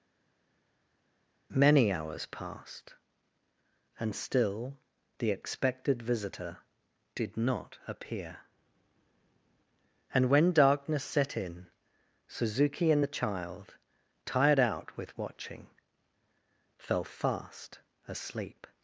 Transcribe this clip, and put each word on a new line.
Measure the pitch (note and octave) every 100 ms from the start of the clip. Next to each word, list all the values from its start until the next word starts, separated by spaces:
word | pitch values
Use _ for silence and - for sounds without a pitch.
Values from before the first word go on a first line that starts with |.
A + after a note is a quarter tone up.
| _ _ _ _ _ _ _ _ _ _ _ _ _ _ _
Many | C3+ C#3 D3 A2
hours | F2 D#2 D#2 -
passed, | - F2+ F2+ - - - - _ _ _ _ _ _ _ _ _ -
and | A2
still | G2+ - C3 G#2+ G#2 B2+ C#3 _ _ _ _
the | A2+
expected | G2 - - C3 - - B2
visitor | A2+ A#2+ G2+ - F2 F2 _ _ _ _ _
did | - G#2+
not | A2+ A#2+ G#2+ E2 - -
appear; | G#2+ - G#2+ E2 E2 _ _ _ _ _ _ _ _ _ _ _ _ _ _ _ _ _
and | C3 B2+
when | C#3 F3
darkness | D#3 C#3 C#3+ - D3+
set | - D3 C#3
in, | A#2 F#2 F2 F#2 _ _ _ _ _ _
Suzuki | - A2+ G#2+ C#3+ C#3+ E3
and | D3
the | C#3+
child, | - A#2 F#2+ F2 F2 G2 - _ _ _ _ -
tired | B2+ C#3+ C#3
out | A#2+ D#2+ - -
with | F#2+ -
watching, | G#2+ - - F2 F2 _ _ _ _ _ _ _ _ _ _ _
fell | - F#2+
fast | E2+ - C3+ G2+ F2+ - - - _ _ -
asleep. | F#2+ - A2+ G2 - - _